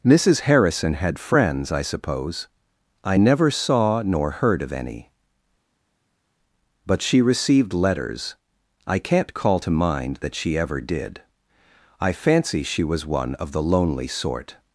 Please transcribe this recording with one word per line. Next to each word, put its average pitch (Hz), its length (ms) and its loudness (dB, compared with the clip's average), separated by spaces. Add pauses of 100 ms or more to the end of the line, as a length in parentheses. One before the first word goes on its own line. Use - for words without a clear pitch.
"Missus 156 380 6
Harrison 95 540 2
had 82 240 -2
friends, 73 520 0
I 73 120 -2
suppose?" 73 640 -6 (560)
"I 95 160 2
never 139 320 4
saw 113 520 0
nor 80 280 0
heard 92 320 0
of 69 100 -8
any." 62 400 -10 (1700)
"But 95 140 0
she 131 200 4
received 123 520 2
letters?" 87 600 -2 (500)
"I 92 140 -2
can't - 360 -2
call 95 260 2
to 85 120 -4
mind 73 500 0
that 73 140 -8
she 80 220 -4
ever 76 240 -4
did. 62 400 -8 (800)
I 92 120 0
fancy 156 500 0
she - 200 -4
was 78 220 -2
one 67 300 -4
of 76 160 -8
the 78 120 -4
lonely 82 440 0
sort." 62 500 -8 (180)